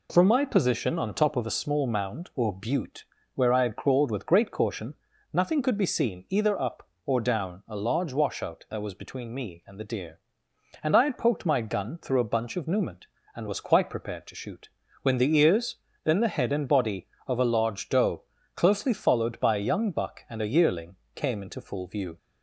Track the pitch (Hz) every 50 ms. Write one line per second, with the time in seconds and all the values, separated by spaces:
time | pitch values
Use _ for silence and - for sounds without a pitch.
0 | _ - - 175 180 196 226 269 294 277 - 185 127 123 117 - - 131 156 175
1 | 127 107 98 - 147 143 - 127 110 110 - - - 147 147 147 139 123 113 104
2 | 98 95 104 151 180 - _ - 120 107 92 95 101 110 135 135 87 - _ -
3 | - _ _ _ _ _ _ - 127 123 123 131 127 117 104 - - 143 131 139
4 | 147 123 107 98 - - 165 208 233 - - - 117 104 - - 107 131 - _
5 | _ _ _ _ _ _ - 160 190 - 320 311 - 262 214 196 208 - - -
6 | 151 110 92 90 - _ 185 208 202 208 202 - 135 120 - - - _ _ _
7 | _ - 131 123 110 127 117 110 98 92 90 95 _ - 107 104 104 113 135 170
8 | 185 147 127 139 151 127 - - 107 87 82 _ - _ 110 107 104 104 92 _
9 | 101 - - 127 123 113 117 135 127 98 82 85 _ - 98 95 113 113 120 101
10 | 90 80 78 _ _ _ _ _ _ _ _ _ _ _ - - - 156 156 220
11 | 277 294 - - - 233 226 - - 165 147 127 113 107 - 107 98 110 165 165
12 | - - 135 127 117 107 - 113 117 117 - 180 135 156 180 220 180 117 87 -
13 | - _ _ _ _ _ _ 120 110 104 101 - - - 160 185 185 - - 104
14 | - - 90 82 - - - - - 107 92 - - - _ _ _ _ _ _
15 | _ 135 131 123 123 147 160 151 147 156 190 233 233 - - _ _ _ _ _
16 | _ 156 165 196 233 208 - - 127 110 139 151 143 123 151 135 117 110 101 95
17 | - _ _ _ _ - 127 117 127 120 117 113 113 113 104 - - _ 135 131
18 | 120 101 87 82 _ _ _ _ _ _ _ - - 185 208 - - 269 220 -
19 | - - 131 117 113 113 110 - - 113 107 104 101 113 143 202 233 208 - 113
20 | 98 - - - - _ 117 110 110 107 120 160 175 135 95 82 82 87 95 _
21 | _ _ _ - - 135 113 104 98 90 - 131 - - 110 95 92 90 - 104
22 | 95 87 82 _ _ _ _ _